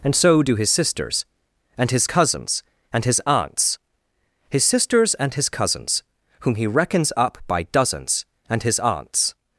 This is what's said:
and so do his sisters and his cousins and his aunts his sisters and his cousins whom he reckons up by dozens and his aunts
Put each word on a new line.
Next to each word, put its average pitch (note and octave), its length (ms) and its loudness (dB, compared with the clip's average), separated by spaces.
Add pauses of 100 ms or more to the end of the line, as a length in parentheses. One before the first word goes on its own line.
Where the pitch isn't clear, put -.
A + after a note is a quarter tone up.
and C#3 120 0
so E3 260 6
do C3 140 2
his G#2 160 0
sisters - 540 -2 (520)
and B2 140 0
his B2+ 160 0
cousins D#2 580 -2 (280)
and A#2 140 -2
his B2 200 2
aunts - 540 0 (680)
his C#3 160 0
sisters A#3 500 2
and C#3 180 -4
his - 160 -2
cousins - 540 -4 (400)
whom B2 120 0
he A2 120 -2
reckons D#3 500 0
up A#2 200 0 (100)
by F2 160 -2
dozens D#2+ 600 -2 (240)
and A#2 140 -2
his A2+ 160 0
aunts - 560 -2 (240)